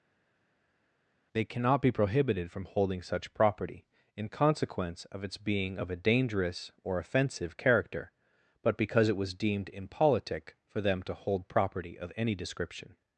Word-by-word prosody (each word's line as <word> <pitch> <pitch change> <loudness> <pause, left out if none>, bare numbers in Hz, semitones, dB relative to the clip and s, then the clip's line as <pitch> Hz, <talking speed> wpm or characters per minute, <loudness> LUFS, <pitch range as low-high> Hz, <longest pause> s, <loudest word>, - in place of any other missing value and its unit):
They 110 -1 +1
cannot 125 +3 +2
be 130 - +6
prohibited 105 -5 +2
from 95 -1 -8
holding 95 +1 0
such - - -5
property - - +1 0.3
in 105 +1 -6
consequence 100 - 0
of 100 0 -12
its 95 -2 -6
being 100 -3 -2
of 90 - -5
a - - -2
dangerous 100 -3 +1
or 95 -2 -1
offensive 85 -4 -1
character, - - +3 0.5
but - - +3
because 110 0 +4
it 110 - +1
was 95 -1 -3
deemed 100 -1 -1
impolitic 100 +11 0
for 110 - -4
them 95 -3 +1
to - - -6
hold 95 -2 -3
property 95 -3 -1
of 90 -1 -9
any 115 -1 0
description. 90 -3 -8
100 Hz, 150 wpm, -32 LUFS, 90-110 Hz, 0.5 s, be